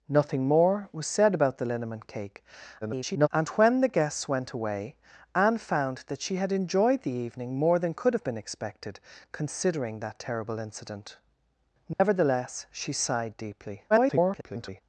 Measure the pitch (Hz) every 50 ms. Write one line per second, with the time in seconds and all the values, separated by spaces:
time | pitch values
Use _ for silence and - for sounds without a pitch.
0 | _ - 139 147 143 - - 135 131 135 147 160 170 185 196 208 196 - - 160
1 | 151 - - - 208 214 185 156 147 135 123 - 127 120 120 117 120 113 113 110
2 | - - - 113 101 98 _ - _ _ - - - - - - 107 107 117 131
3 | 127 - 196 143 147 147 - 156 160 - - - 214 233 247 262 262 254 - 175
4 | 151 147 - - - - 139 131 127 - - 120 110 107 104 101 101 127 - _
5 | _ _ - - - _ _ 175 196 220 233 214 - - 185 151 139 131 131 -
6 | - - 143 - - - 190 185 190 185 196 190 190 170 - 185 208 247 269 262
7 | - 147 127 123 120 120 - 127 123 123 131 135 151 165 175 175 175 170 156 -
8 | - 247 233 220 _ 139 117 110 - - - _ 113 104 - _ - 107 98 -
9 | _ - - - - _ - - 151 139 - - - 185 165 151 127 113 110 107
10 | 113 110 - _ - - 120 117 107 117 113 110 110 107 - - 120 - 110 101
11 | 101 - - _ _ _ _ _ _ _ _ _ _ _ _ _ _ - 160 -
12 | 196 202 202 180 160 139 127 127 123 - - - - _ - - - - 139 -
13 | - - 131 117 117 113 104 - 110 107 101 _ - 110 101 - _ _ 214 226
14 | 254 277 160 165 175 185 196 - - - 101 117 - - 95 - _